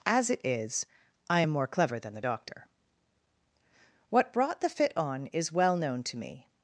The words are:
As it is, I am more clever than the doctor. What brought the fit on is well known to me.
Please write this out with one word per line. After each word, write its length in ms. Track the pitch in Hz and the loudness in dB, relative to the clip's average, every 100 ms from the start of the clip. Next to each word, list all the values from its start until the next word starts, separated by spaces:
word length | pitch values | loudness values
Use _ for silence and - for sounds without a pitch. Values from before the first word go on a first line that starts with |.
As 260 | - 240 233 | 4 2 2
it 80 | - | -2
is, 420 | 131 120 110 - - _ _ _ - | 0 -2 -4 -6 -10 _ _ _ 0
I 120 | 175 | 2
am 120 | 160 | 2
more 160 | 147 131 | 0 0
clever 320 | - 151 117 | 2 0 0
than 160 | 107 | -8
the 60 | 107 | -4
doctor. 480 | 127 113 - - - _ _ _ _ _ _ _ _ _ _ _ _ _ _ | -4 -4 -8 -18 -20 _ _ _ _ _ _ _ _ _ _ _ _ _ _
What 220 | 233 262 | 2 2
brought 280 | 233 277 349 | 0 0 0
the 80 | 330 | -4
fit 240 | - 196 - | 0 0 0
on 320 | 147 135 139 | -4 -4 -4
is 220 | 165 160 | -4 -2
well 240 | 165 185 180 | 2 4 4
known 260 | 151 123 | 0 -2
to 120 | 120 120 | -6 -8
me. 300 | 123 139 _ _ | -10 -12 _ _